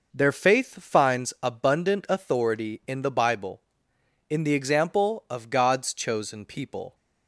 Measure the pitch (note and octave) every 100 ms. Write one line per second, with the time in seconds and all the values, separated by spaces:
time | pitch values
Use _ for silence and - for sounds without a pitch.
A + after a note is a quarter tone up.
0 | _ C3 C#3+ - F3+ A#3+ C4 - - E3
1 | C3+ B2+ B2 - B2+ A#2 C3+ D3+ F3 G3+
2 | - F#3+ - B2+ A#2 A2 A2 A2 - C3+
3 | C#3 B2 A#2 A2+ F#2+ G2 _ _ _ _
4 | _ _ _ D3+ D3+ C#3+ C3 D3 E3+ G#3
5 | G3+ A3 _ B2 A2+ B2+ B2 C3 B2+ -
6 | - A2 G#2 G#2+ G2+ - C3+ G2 F2+ _
7 | _ _